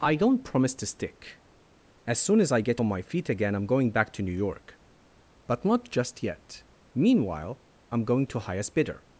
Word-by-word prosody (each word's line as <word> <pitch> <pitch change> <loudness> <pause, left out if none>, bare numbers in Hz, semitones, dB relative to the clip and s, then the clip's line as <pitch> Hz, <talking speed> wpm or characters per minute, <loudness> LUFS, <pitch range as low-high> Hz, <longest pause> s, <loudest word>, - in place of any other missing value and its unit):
I 150 +1 +5
don't 240 +9 +4
promise 130 -1 +1
to 105 -6 -7
stick. - - -9 0.7
As 120 -1 +1
soon 210 - +5
as 175 -8 +3
I 120 -3 +4
get 120 +3 0
on 120 - +2
my 100 -3 -1
feet 175 - -4
again 100 -2 0
I'm 100 0 -2
going 125 0 +2
back 110 0 +2
to - - -6
New 90 -2 -4
York. 100 0 -5 0.7
But 120 0 -2
not 240 +4 +2
just 125 0 -2
yet. - - -8 0.3
Meanwhile, - - +2 0.3
I'm 115 -1 0
going 125 +4 +2
to 120 - -5
highest 100 0 -5
bidder.' - - -1
120 Hz, 195 wpm, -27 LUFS, 105-145 Hz, 0.7 s, I